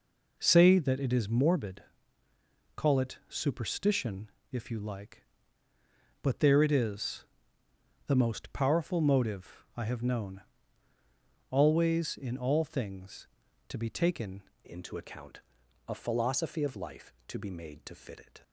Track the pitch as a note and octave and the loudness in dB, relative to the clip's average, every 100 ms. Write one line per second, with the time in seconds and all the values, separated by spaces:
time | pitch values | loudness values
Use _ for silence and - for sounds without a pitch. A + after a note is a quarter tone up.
0 | _ _ _ _ - E3+ F3+ F#3+ C3+ C3 | _ _ _ _ 4 8 8 8 4 0
1 | C3+ B2 G2+ A#2 D3 F3 G#2 F#2 - _ | 0 0 2 2 2 2 -2 -10 -20 _
2 | _ _ _ _ _ _ _ - D3+ C3+ | _ _ _ _ _ _ _ -2 2 2
3 | C3 - _ - C#3+ - - - - - | 0 -8 _ -4 -4 -2 -6 0 0 0
4 | A2+ F#2+ G#2+ _ _ B2 - A2+ G#2 G2 | -4 -6 -10 _ _ -8 -6 -6 -6 -8
5 | G#2 - _ _ _ _ _ _ _ _ | -12 -20 _ _ _ _ _ _ _ _
6 | _ _ C#3 - D3 C#3+ D3+ C#3+ A2+ G2+ | _ _ -4 2 4 6 4 2 0 -4
7 | - - - _ _ _ _ _ _ _ | -10 -10 -18 _ _ _ _ _ _ _
8 | - C3 A#2 A2 - - C3+ E3 D3+ F3 | 0 2 2 -2 -10 -2 0 0 0 0
9 | D3+ C3+ A2+ G2 - - _ - A2 A#2+ | 4 4 2 -4 -12 -20 _ -6 -4 -2
10 | B2 B2 G2+ F#2+ _ _ _ _ _ _ | -2 -2 -4 -10 _ _ _ _ _ _
11 | _ _ _ _ _ C3+ D3+ D#3+ E3 E3 | _ _ _ _ _ 4 4 4 2 0
12 | D#3+ - C3 B2 B2+ D3+ D#3 C#3 G#2 F#2+ | -2 -6 -6 -4 0 0 0 -4 -4 -8
13 | F#2 - - _ _ _ _ A2 A2+ - | -12 -16 -20 _ _ _ _ -6 -6 0
14 | E3+ - G2+ F#2+ _ _ - F2 - F2 | 0 0 -8 -8 _ _ -14 -12 -8 -10
15 | - D#2 D2 - _ _ _ _ - A2 | -10 -14 -14 -18 _ _ _ _ -10 -6
16 | - A#2 A#2+ C3+ D#3+ - C#3+ A2+ E2 C#2 | -4 0 0 -2 -4 -4 -4 -4 -10 -12
17 | - _ - A2+ G2+ F2 D#2+ D2+ - F2 | -20 _ -10 -8 -6 -8 -10 -14 -16 -16
18 | - - - - _ | -16 -16 -18 -20 _